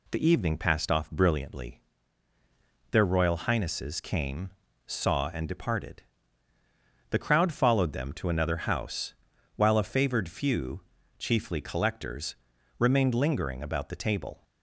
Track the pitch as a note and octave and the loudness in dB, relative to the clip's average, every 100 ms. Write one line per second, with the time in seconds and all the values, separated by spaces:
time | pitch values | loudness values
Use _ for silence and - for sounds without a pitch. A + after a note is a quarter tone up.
0 | _ - D#3+ D#3+ F2 D#2 F2 D#2 - D#2 | _ 2 4 4 4 2 0 0 2 0
1 | - D2+ F2+ D#2 C#2 C#2+ A#1 - _ _ | 0 4 4 4 -4 -10 -12 -12 _ _
2 | _ _ _ _ _ _ _ _ _ A2+ | _ _ _ _ _ _ _ _ _ 2
3 | G2 F#2 F2 E2+ - A#2 E2+ - C#2 D2+ | 4 4 2 0 -2 -2 -2 -6 -8 -8
4 | - F2+ C#2 C#2 F#2 - _ _ - - | -4 -4 -2 -6 -8 -12 _ _ -14 -4
5 | - D2+ D2 D#2+ D#2+ F2+ - A2+ - - | 0 0 -2 -4 -6 -6 -4 -6 -6 -16
6 | _ _ _ _ _ _ _ _ _ _ | _ _ _ _ _ _ _ _ _ _
7 | _ - - D3+ F3+ - B2+ A2+ E2+ C#2 | _ -4 2 2 2 2 4 4 2 -2
8 | C2 - F2+ E2 D#2+ E2 - D#2 A1+ - | -8 -4 -2 0 0 0 -2 -4 -4 -10
9 | - _ _ _ _ - G#2+ A2 G#2 C3 | -10 _ _ _ _ 2 4 4 2 0
10 | C#3 A#2+ F2 - C#3+ G2 B1+ F2+ _ _ | 0 0 -2 -2 0 0 -2 -8 _ _
11 | _ _ - A2+ - D#2+ - F2 G#2+ - | _ _ 0 0 0 -6 -2 0 0 -2
12 | A#1 B1+ - - _ _ _ _ A#2+ C3+ | -10 -8 -10 -12 _ _ _ _ 2 4
13 | C3 A#2+ D3 A#2+ C#2+ C2 D2 D#2 C#2 - | 2 2 0 0 -4 -4 -4 -4 -4 -6
14 | A2 G#2 - - _ _ | -4 -4 -4 -14 _ _